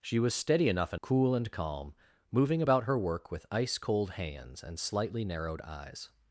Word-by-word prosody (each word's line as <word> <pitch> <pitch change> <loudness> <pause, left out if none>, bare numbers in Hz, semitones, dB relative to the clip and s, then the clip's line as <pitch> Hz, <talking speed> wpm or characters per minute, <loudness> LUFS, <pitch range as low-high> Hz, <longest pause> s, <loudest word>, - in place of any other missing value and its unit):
She 115 - 0
was 120 0 +3
steady 160 +6 +4
enough 90 -5 +1
in - - -4
cool 130 -1 +3
and 120 -3 -1
calm, 75 -3 -6 0.4
moving 140 +7 +3
about 130 -4 +5
her 135 -1 +2
work 85 -4 -3
with - - -9
ice 120 +4 0
cold 105 -4 0
hands 70 -9 -9
and 85 0 -12
slightly 110 +4 -2
narrowed 80 -3 -5
eyes. 70 -3 -12
105 Hz, 190 wpm, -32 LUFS, 80-125 Hz, 0.4 s, about